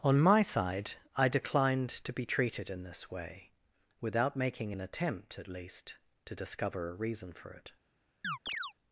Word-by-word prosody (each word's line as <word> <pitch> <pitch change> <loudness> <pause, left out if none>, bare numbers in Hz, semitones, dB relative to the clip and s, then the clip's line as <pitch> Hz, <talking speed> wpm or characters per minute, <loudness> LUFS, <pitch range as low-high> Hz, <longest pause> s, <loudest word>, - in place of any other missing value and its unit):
On 140 -1 +7
my 200 +8 +10
side, 100 - +2 0.2
I 130 -1 +7
declined 130 -1 +3
to 125 - -5
be 125 -1 -4
treated 125 -2 +1
in 90 -2 -6
this 85 -3 -8
way, - - -9 0.5
without 120 +5 +1
making 125 -5 -1
an 95 -2 -6
attempt, 95 - -4
at - - -12
least, 90 0 -8 0.3
to - - -9
discover 85 -2 -3
a 85 - -9
reason 110 -4 -4
for - - -15
it. - - -17
115 Hz, 155 wpm, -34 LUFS, 95-130 Hz, 0.5 s, my